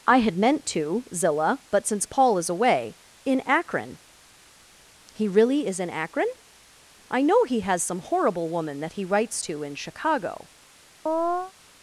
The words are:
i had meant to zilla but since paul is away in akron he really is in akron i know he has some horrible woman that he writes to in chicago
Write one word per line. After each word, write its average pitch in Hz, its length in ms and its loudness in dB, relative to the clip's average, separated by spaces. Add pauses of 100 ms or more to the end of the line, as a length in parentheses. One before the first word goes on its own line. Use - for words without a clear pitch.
i 247 120 6
had 214 180 0
meant 247 300 2
to 170 460 -2
zilla 165 480 0 (100)
but 202 160 0
since 208 180 -2
paul 254 320 4
is 175 120 -2
away 170 480 0 (260)
in 262 220 2
akron 247 540 -2 (1120)
he 214 140 -2
really 226 400 4
is 190 120 -4
in 180 100 -4
akron 165 400 -2 (840)
i 254 120 0
know 403 220 4
he 240 180 0
has 185 200 0
some 180 180 -4
horrible 190 500 0
woman 156 300 -4
that 160 140 -8
he 196 120 -6
writes 202 360 -2
to 151 220 -8
in 143 120 -10
chicago - 760 -6 (1300)